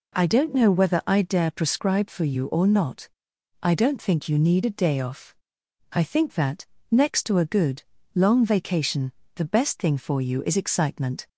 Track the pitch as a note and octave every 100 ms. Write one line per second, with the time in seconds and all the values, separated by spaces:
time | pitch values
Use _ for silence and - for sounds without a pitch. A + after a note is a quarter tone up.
0 | _ - F3 A3+ D4+ C4 A3+ F3+ F#3+ F3
1 | - G3+ F#3 F#3 E3 - D#3+ - G3 F#3+
2 | G3+ - D3+ B2+ C3 E3 G3 G#3 C#3+ -
3 | - _ _ _ _ _ F3 E3+ B3 C#4+
4 | - D#3+ - D3+ D#3+ F3+ A#3 G3+ F3 C#3
5 | B2+ C3+ - _ _ _ _ _ _ F3+
6 | D#3+ D4+ D#4+ - C3+ C#3+ - - _ A#3
7 | D4 - - F#3+ D#3+ G#3+ D3+ C3+ _ -
8 | _ F#3 F#3+ B3 A3 G3+ - F3 C#3+ C#3+
9 | C3 - - - D#3+ A3+ D4 - E3 C#3
10 | - C#3 B2+ B2+ - F#3 F#3+ - D3 -
11 | C3 B2+ -